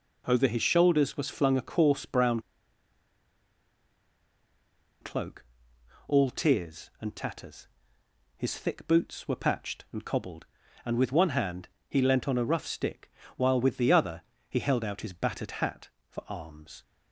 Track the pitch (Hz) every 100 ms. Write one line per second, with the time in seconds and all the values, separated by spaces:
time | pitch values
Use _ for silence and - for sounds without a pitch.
0 | _ _ - 123 127 113 - 170 180 151
1 | 139 - 135 - 135 131 - - 156 139
2 | - 127 123 117 - _ _ _ _ _
3 | _ _ _ _ _ _ _ _ _ _
4 | _ _ _ _ _ _ _ _ _ _
5 | - 135 87 - - _ _ _ _ -
6 | - 143 135 - 156 117 82 82 - _
7 | 107 - 120 - 80 - - _ _ _
8 | _ _ _ _ 120 - - - - 170
9 | - - - 131 - 104 - - - 107
10 | - 131 98 80 - _ _ - 123 117
11 | 127 143 185 131 95 87 - _ _ 139
12 | 127 131 139 123 117 160 - - 113 -
13 | - _ - - 131 131 127 - 123 175
14 | 98 85 _ _ _ 123 143 127 107 101
15 | 101 87 120 - 104 - - - - _
16 | _ - - 95 80 76 78 - _ _
17 | _